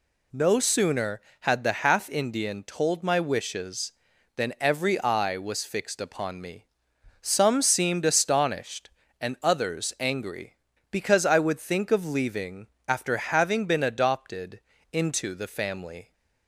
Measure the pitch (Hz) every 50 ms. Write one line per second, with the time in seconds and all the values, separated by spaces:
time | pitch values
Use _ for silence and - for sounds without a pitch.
0 | _ _ _ _ _ _ - 131 151 175 208 254 - - - 240 208 165 143 127
1 | 110 104 104 - _ _ _ _ - 135 123 123 117 117 107 - - 143 165 208
2 | - - - 151 139 123 110 113 107 104 101 101 101 - - - 151 160 180 170
3 | 180 180 175 175 170 147 135 117 - - - 98 92 92 92 - - - _ _
4 | _ _ _ _ _ _ _ - 117 120 - _ 135 143 147 151 170 202 196 -
5 | - 123 113 107 101 95 92 95 98 104 104 - - - - 104 - - - -
6 | 101 90 - - 101 92 92 90 90 87 85 90 _ _ _ _ _ _ _ _
7 | _ - _ _ - - - - 196 214 240 269 269 - - - 180 175 175 175
8 | 156 160 - - - - 139 139 147 135 101 87 - - - - _ - _ _
9 | _ _ _ _ 120 120 127 _ - 160 180 143 117 92 85 80 - - - -
10 | 127 131 135 135 113 95 85 90 90 - _ _ _ _ _ _ _ _ - 196
11 | - - 202 190 160 151 156 160 156 160 156 - - - 175 185 208 - 226 202
12 | 180 156 143 139 131 120 101 107 95 90 92 95 107 _ _ _ _ - 127 127
13 | - - 123 110 - - 165 156 170 175 208 226 214 170 170 156 143 123 113 117
14 | 127 127 131 - _ - 92 92 92 90 95 - _ _ _ _ _ _ - 160
15 | 165 160 143 - - 101 92 90 104 - - - 107 98 95 95 90 85 82 90
16 | 98 _ _ _ _ _ _ _ _